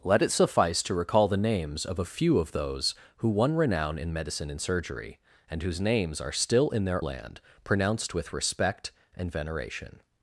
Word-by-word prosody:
Let - - +5
it - - +2
suffice - - +4
to - - -2
recall 105 +4 +4
the 100 0 0
names 90 -8 -1
of 95 0 -6
a 95 - -1
few 160 - +2
of 85 0 -3
those 65 -2 -1 0.2
who 115 - 0
won 115 +9 +3
renown 80 - +1
in 85 0 -5
medicine 80 -2 -5
and 75 0 -9
surgery 90 0 -4 0.3
and 80 +1 -7
whose 90 0 -4
names 100 -8 +1
are - - -6
still 125 +6 +3
in 110 -5 0
their 90 -1 -1
land 65 -2 -8 0.2
pronounced 105 +2 0
with - - -5
respect - - -1 0.2
and 90 -1 -6
veneration. 80 0 -7
90 Hz, 190 wpm, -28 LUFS, 80-105 Hz, 0.3 s, Let